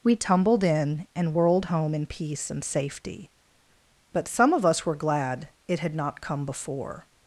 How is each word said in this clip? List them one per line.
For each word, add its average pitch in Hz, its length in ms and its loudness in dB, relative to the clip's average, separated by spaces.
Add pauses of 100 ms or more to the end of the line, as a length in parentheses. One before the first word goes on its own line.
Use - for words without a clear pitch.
We 233 120 6
tumbled 190 480 4
in 151 420 0 (100)
and 165 200 -2
whirled 170 340 4
home 156 300 -2
in 151 100 -2
peace - 460 -8
and 139 120 -6
safety, - 680 -6 (800)
but 160 140 -2
some 262 260 4
of 285 100 0
us 165 220 4
were 160 100 0
glad 147 540 -2 (180)
it 175 120 -2
had 160 160 -4
not 143 260 -4
come 143 240 -4
before. 139 640 -8 (180)